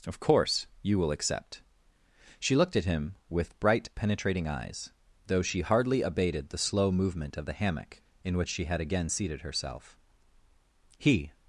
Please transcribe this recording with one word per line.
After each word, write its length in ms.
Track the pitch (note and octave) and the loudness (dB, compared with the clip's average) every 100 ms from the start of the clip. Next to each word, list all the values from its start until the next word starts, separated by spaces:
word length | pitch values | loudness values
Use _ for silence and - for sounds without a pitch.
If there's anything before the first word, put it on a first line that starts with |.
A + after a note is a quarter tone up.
| - | -12
Of 120 | - | -4
course 480 | - C#3 - - - - | 4 4 4 -2 -6 -6
you 160 | G2 G2+ | 0 2
will 140 | D#2+ | 2
accept 500 | D2 - - - - _ _ _ _ _ _ - - | 0 -2 -4 -6 -20 _ _ _ _ _ _ -20 -8
She 160 | - | 0
looked 200 | C3+ F3+ | 4 4
at 140 | G#2+ F2+ | 2 2
him 260 | D#2+ D2+ - _ | 0 -2 -8 _
with 300 | E2+ D#2+ _ | -2 -2 _
bright 340 | G#2 A2+ - | 2 2 -2
penetrating 540 | - G#2 G#2 G2+ F2+ D#2 | -4 -2 0 0 0 -2
eyes, 440 | C#2 A1+ - - _ _ _ - | -4 -8 -12 -14 _ _ _ 0
though 160 | F#2 | 0
she 180 | F2+ F#2 | 2 -2
hardly 400 | E2 A2 B2+ C3 | 2 2 4 0
abated 480 | F2 D#2+ F2+ D#2 C#2+ | 0 0 0 -2 -6
the 80 | - | -6
slow 340 | - G2 G2 | -2 2 2
movement 460 | F#2 F#2+ E2+ D2 D#2 | 2 0 -2 -6 -6
of 80 | |
the 80 | D2 | -8
hammock 480 | D2+ G#2 D#2 - - _ _ | -2 -2 -2 -8 -20 _ _
in 120 | F#2 | -2
which 140 | F2+ E2+ | 0 -2
she 160 | - | -4
had 160 | E2 E2+ | -2 -2
again 300 | D#2 F#2 E2 | 0 -2 -2
seated 320 | - F#2+ C#2+ | -2 -4 -6
herself. 560 | - - C#2 A#1 - - _ _ _ _ _ _ _ _ _ _ | -6 -6 -6 -10 -16 -20 _ _ _ _ _ _ _ _ _ _
He 340 | D3+ G#2+ D2 _ | 2 2 0 _